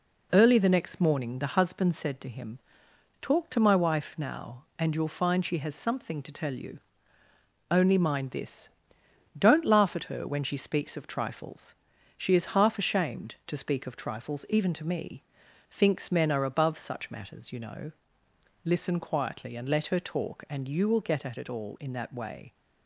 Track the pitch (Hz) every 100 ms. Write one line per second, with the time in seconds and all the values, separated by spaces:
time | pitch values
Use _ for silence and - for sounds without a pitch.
0 | _ _ _ 185 233 240 185 180 - -
1 | 170 143 117 127 139 - 180 - 180 160
2 | 151 135 127 110 110 123 _ _ _ _
3 | _ _ - 311 320 - 214 190 170 156
4 | - - 139 123 - 120 _ - 165 156
5 | 156 - 180 180 180 165 151 - - 254
6 | - 156 135 143 151 127 - - _ _
7 | _ _ _ _ _ _ _ 180 185 190
8 | 165 139 135 135 - - - _ _ _
9 | _ _ _ 143 208 320 285 214 202 170
10 | - 123 - 143 135 139 - 151 143 -
11 | - - 107 - - - - - _ _
12 | _ _ - 180 - 196 214 - - 196
13 | 151 120 - - - 143 - 135 - -
14 | - 113 - 143 - 214 185 160 156 175
15 | - - _ _ _ _ _ - 202 190
16 | - 175 156 143 135 127 160 160 - -
17 | - 113 95 117 117 123 110 - 151 -
18 | _ _ _ _ _ _ 165 170 - 175
19 | - 151 131 - 120 120 127 151 - 180
20 | - 147 104 - - 143 135 151 208 226
21 | - 151 131 120 120 120 107 - 139 127
22 | 113 123 107 69 - _ _ _